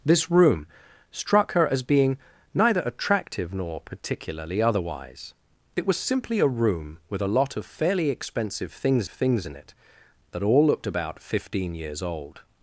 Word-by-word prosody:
This 165 +3 +4
room 155 - +6 0.5
struck 205 0 +2
her 170 -2 +5
as 135 -1 -1
being 135 0 +3 0.4
neither 215 -2 +4
attractive 120 - -1
nor 85 -5 -5
particularly 80 +6 -5
otherwise. 85 - -2 0.4
It - - -2
was 190 -3 +2
simply 240 -1 -1
a - - +6
room 100 - -1
with 100 -1 -4
a 100 - 0
lot 135 +7 +1
of - - -5
fairly 170 -1 0
expensive 115 -5 -4
things 130 -6 +1
things 125 -7 0
in 70 - -9
it 70 - -20 0.6
that - - -6
all 130 +9 +6
looked 150 - +2
about - - -4
fifteen 90 -3 -4
years 80 0 -7
old. 80 -4 -7
115 Hz, 155 wpm, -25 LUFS, -, 0.6 s, room